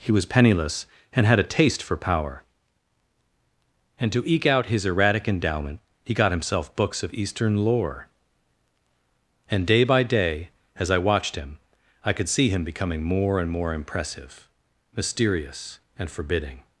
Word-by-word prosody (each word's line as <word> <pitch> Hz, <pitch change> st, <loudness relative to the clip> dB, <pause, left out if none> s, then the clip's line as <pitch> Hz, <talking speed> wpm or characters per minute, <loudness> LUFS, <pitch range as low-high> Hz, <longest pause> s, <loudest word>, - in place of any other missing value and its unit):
He -, -, 0 dB
was 100 Hz, -5 st, +3 dB
penniless 105 Hz, -9 st, +3 dB, 0.3 s
and 130 Hz, -5 st, +4 dB
had 120 Hz, 0 st, +7 dB
a 100 Hz, -, +4 dB
taste -, -, +2 dB
for -, -, -3 dB
power, 80 Hz, -7 st, -3 dB, 1.6 s
and 115 Hz, -, -1 dB
to 120 Hz, +3 st, 0 dB
eke 165 Hz, -2 st, +2 dB
out 130 Hz, -4 st, +4 dB
his 110 Hz, -2 st, -1 dB
erratic 100 Hz, +3 st, +2 dB
endowment 80 Hz, -6 st, -3 dB, 0.2 s
he 115 Hz, -, -4 dB
got 105 Hz, -4 st, +4 dB
himself 85 Hz, -3 st, -3 dB
books -, -, -1 dB
of -, -, -6 dB
Eastern 105 Hz, +1 st, -1 dB
lore, 115 Hz, +3 st, -1 dB, 1.4 s
and 95 Hz, -5 st, -1 dB
day 110 Hz, +3 st, +7 dB
by 130 Hz, 0 st, +5 dB
day 90 Hz, -, 0 dB, 0.3 s
as 95 Hz, -, -3 dB
I 95 Hz, -, +4 dB
watched 100 Hz, +2 st, +1 dB
him 75 Hz, +2 st, -12 dB, 0.4 s
I -, -, +1 dB
could -, -, -4 dB
see 130 Hz, +8 st, +3 dB
him 95 Hz, -4 st, -2 dB
becoming 85 Hz, -1 st, -5 dB
more 95 Hz, +3 st, 0 dB
and 85 Hz, -1 st, -3 dB
more 85 Hz, -1 st, -3 dB
impressive, 75 Hz, -1 st, -9 dB, 0.5 s
mysterious 90 Hz, -, -3 dB, 0.2 s
and -, -, -6 dB
forbidding. 75 Hz, -4 st, -6 dB
95 Hz, 155 wpm, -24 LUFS, 85-110 Hz, 1.6 s, had